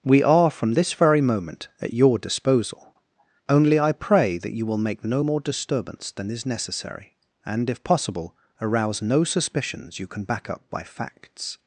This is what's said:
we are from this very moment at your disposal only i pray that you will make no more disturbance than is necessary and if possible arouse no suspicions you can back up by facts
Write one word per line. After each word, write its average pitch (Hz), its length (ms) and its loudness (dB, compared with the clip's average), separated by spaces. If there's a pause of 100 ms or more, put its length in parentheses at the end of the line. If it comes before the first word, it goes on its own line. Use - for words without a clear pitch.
we 135 200 6
are 160 260 6
from 113 240 -2
this 165 200 0
very 151 280 4
moment 107 460 -2 (140)
at - 120 -6
your 120 280 4
disposal - 760 -4 (540)
only 151 300 4
i 151 120 2
pray 127 460 2
that 107 160 -8
you 113 120 -4
will 110 120 -2
make 107 260 -2
no 127 200 -2
more 151 160 -2
disturbance - 720 -6
than 98 180 -8
is 117 160 -8
necessary - 720 -8 (300)
and 117 240 -2
if 120 120 -6
possible 90 540 -2 (240)
arouse 110 420 -2
no 131 220 2
suspicions - 760 -6
you 95 80 -10
can 104 180 -10
back 107 260 -6
up 87 200 -8
by - 140 -8
facts - 720 -14 (100)